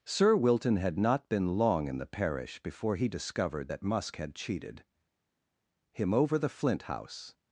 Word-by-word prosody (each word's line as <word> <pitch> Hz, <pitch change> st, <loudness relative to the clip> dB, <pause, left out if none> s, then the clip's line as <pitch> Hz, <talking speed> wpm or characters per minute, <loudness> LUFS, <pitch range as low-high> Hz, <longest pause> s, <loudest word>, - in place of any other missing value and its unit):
Sir 205 Hz, +2 st, +5 dB
Wilton 120 Hz, -, +4 dB
had 90 Hz, -3 st, -2 dB
not 130 Hz, +7 st, +2 dB
been 95 Hz, -3 st, +1 dB
long 95 Hz, -11 st, +3 dB
in 65 Hz, -1 st, -4 dB
the 65 Hz, -, -7 dB
parish 65 Hz, -2 st, -4 dB
before 110 Hz, -2 st, -3 dB
he 125 Hz, -, +1 dB
discovered -, -, -4 dB
that -, -, -8 dB
Musk 100 Hz, -2 st, -2 dB
had 75 Hz, -3 st, -8 dB
"cheated" -, -, -7 dB, 1.1 s
him 95 Hz, -, -1 dB
over 150 Hz, +6 st, +4 dB
the 150 Hz, -1 st, 0 dB
Flint -, -, -1 dB
House. -, -, -9 dB
110 Hz, 170 wpm, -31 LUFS, 90-125 Hz, 1.1 s, Sir